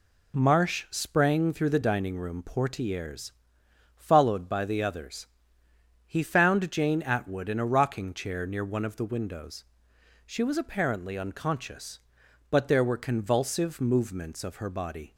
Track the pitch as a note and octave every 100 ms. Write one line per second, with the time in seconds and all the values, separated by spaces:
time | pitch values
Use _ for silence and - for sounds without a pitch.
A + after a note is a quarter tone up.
0 | _ _ _ C3+ C3 D#3+ F3 - - -
1 | - D#3+ C#3+ D#3 E3 D3+ D3+ D3 A#2 G2+
2 | F#2+ F2+ F2 F2 - - C3 - A#2 F#2
3 | D#2+ C#2+ - _ _ _ _ _ _ _
4 | - D#3 C3 G2+ F2+ G2 G2+ G#2+ G#2 F2+
5 | C#2+ - - _ _ _ _ _ _ _
6 | _ E3+ D3+ F3+ F3 G3 F#3 - D3+ D#3
7 | D3 B2 F#2+ F#2 F#2 A2 A#2 C3 C#3 -
8 | F#2+ F2+ G2+ F2+ F2+ G2+ G2+ G#2+ A2 -
9 | G#2+ A#2 G#2+ E2 D2+ - _ _ _ _
10 | _ _ - - A#3+ D4 - G3+ D#3 G#2
11 | F2+ F#2+ F#2+ - D#3 D3 - D2+ - -
12 | _ _ _ _ _ D3 C3+ C3+ B2 A#2
13 | - A#2 G#2 A#2+ C3 - E3+ - B2 B2+
14 | G#2+ F#2 D#2+ - F#2 - G#2 F#2 F2 D#2+
15 | D2